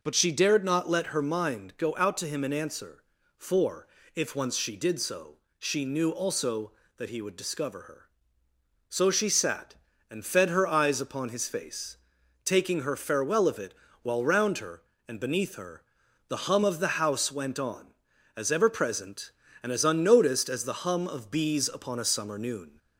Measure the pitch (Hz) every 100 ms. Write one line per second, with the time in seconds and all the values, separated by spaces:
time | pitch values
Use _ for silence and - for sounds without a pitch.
0 | - - 180 156 196 214 190 180 165 170
1 | 160 151 143 170 165 113 98 - 156 -
2 | 185 190 160 143 139 143 156 - 87 73
3 | _ _ _ _ - 185 135 85 - _
4 | - - 151 139 127 - - 101 175 170
5 | - 95 78 76 _ _ - 151 135 147
6 | 160 165 190 - 127 110 110 _ _ _
7 | 117 117 104 90 - - 139 98 - 69
8 | _ _ _ _ _ _ _ _ _ -
9 | 185 - 208 - 151 107 - - _ _
10 | _ 110 - 180 185 175 185 156 147 127
11 | 131 135 123 117 - 104 80 - - -
12 | _ _ _ _ - 190 185 175 135 135
13 | - 143 135 220 175 110 95 - _ _
14 | 120 120 127 190 214 165 101 85 _ _
15 | - 110 120 170 196 - 90 80 _ _
16 | _ _ _ 120 - 202 208 165 180 -
17 | 156 131 - 139 135 127 131 101 - _
18 | _ _ _ - 107 156 220 - 131 107
19 | 95 101 - _ _ - 120 123 156 160
20 | 175 240 156 127 - 127 120 - 175 175
21 | 180 147 104 156 156 151 131 - - 120
22 | 110 - 104 104 120 110 80 - _